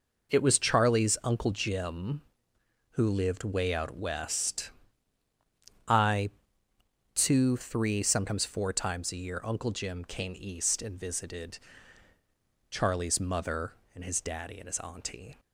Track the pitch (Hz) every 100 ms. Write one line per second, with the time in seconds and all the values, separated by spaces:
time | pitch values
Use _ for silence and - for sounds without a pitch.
0 | _ _ _ 143 139 - - 120 120 113
1 | 107 - 123 117 120 101 110 95 87 85
2 | 95 147 _ _ _ _ _ _ _ -
3 | 113 98 92 92 107 95 92 82 80 87
4 | 95 78 80 - - - - - - _
5 | _ _ _ _ _ _ - _ - 113
6 | 104 104 101 _ _ _ _ _ _ _
7 | _ - - 135 131 123 - 117 110 104
8 | 101 107 95 104 - - 98 - 98 87
9 | 87 90 90 87 110 113 123 104 98 92
10 | 85 - 92 92 101 82 - - 113 90
11 | 92 87 82 87 85 - - - - -
12 | - _ _ _ _ _ _ - 101 90
13 | 87 - 90 90 85 80 82 - _ 92
14 | 90 87 - 82 85 90 90 - 87 87
15 | - 60 98 135 _